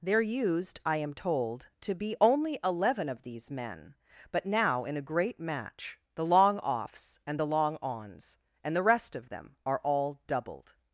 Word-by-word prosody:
There 210 +5 +4
used, 215 -6 0
I 160 -1 +2
am 150 -1 -4
told, 130 -8 -2
to 200 - -1
be 210 +3 -4
only 280 +7 +5
eleven 185 - +2
of 130 -4 -6
these 120 0 -7
men; 115 - -9 0.4
but - - -1
now, 200 - +3
in 145 +4 -5
a - - -3
great 170 - -1
match, 160 -4 -7 0.2
the 160 - -2
long 190 +4 +7
offs, - - -3
and 150 +1 -4
the 155 - +1
long 155 0 +1
ons, 110 - -6 0.3
and 150 - -2
the 180 - +3
rest 230 +3 +5
of 125 - -9
them, 140 - -13
are 135 0 +1
all 140 0 0
doubled. - - -5
155 Hz, 180 wpm, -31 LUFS, 135-200 Hz, 0.4 s, long